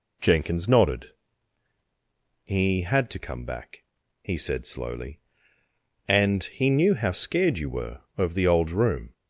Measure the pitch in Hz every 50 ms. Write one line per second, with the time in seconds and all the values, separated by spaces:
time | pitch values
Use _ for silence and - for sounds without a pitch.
0 | _ _ _ _ - - 85 78 71 - 85 85 87 104 127 120 98 76 65 60
1 | - - _ _ _ _ _ _ _ _ _ _ _ _ _ _ _ _ _ _
2 | _ _ _ _ _ _ _ _ _ - 101 95 95 95 92 90 85 92 135 135
3 | 127 - - - - - 67 62 62 60 64 60 - _ - - _ _ _ _
4 | _ _ _ _ _ - 92 78 - - 69 64 - - - 65 62 60 60 60
5 | 62 67 69 _ _ _ _ _ _ _ _ _ _ _ _ _ _ _ _ _
6 | _ - 98 101 101 98 101 95 - - - - 131 135 135 139 165 202 190 117
7 | 113 95 87 - - - - 170 190 175 120 82 76 67 62 64 60 57 58 -
8 | _ _ _ - 95 85 82 95 92 90 87 82 82 80 82 98 120 113 76 65
9 | 58 60 _ _ _